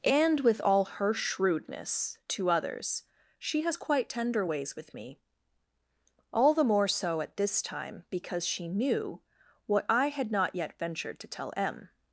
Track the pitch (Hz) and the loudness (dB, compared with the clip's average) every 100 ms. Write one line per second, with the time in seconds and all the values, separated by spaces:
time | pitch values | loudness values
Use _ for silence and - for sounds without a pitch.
0 | - 285 320 302 254 220 - 196 190 - | 4 4 4 4 4 4 4 4 2 0
1 | 202 214 - - 190 160 - - - - | -2 0 -4 0 2 2 -4 -10 -6 -4
2 | - - - - 180 170 - - - - | -4 -8 -8 -2 2 2 0 -6 -6 -8
3 | _ _ _ _ - 302 330 320 - 285 | _ _ _ _ -4 -2 -2 -4 0 0
4 | - 240 233 233 180 151 143 - - - | 0 -4 -2 0 0 -2 -4 -10 -12 -14
5 | 113 - _ _ _ _ _ _ _ _ | -14 -16 _ _ _ _ _ _ _ _
6 | _ _ _ - 269 311 262 208 196 - | _ _ _ 4 6 6 4 4 2 0
7 | 180 160 151 - 202 - - 147 135 - | -2 -2 -4 -2 0 0 -4 -6 -8 -10
8 | - 180 - 175 - - 170 196 277 180 | -6 -6 -4 -4 -4 -4 -2 0 2 0
9 | - 180 _ _ _ _ - 208 - 233 | -2 -8 _ _ _ _ 0 0 2 2
10 | 285 277 214 208 185 180 165 - 170 160 | 2 0 -2 0 0 -2 -6 -4 -4 -4
11 | - - - - - - 190 - - _ | -8 -10 -12 -8 -6 -2 -4 -4 -16 _
12 | _ | _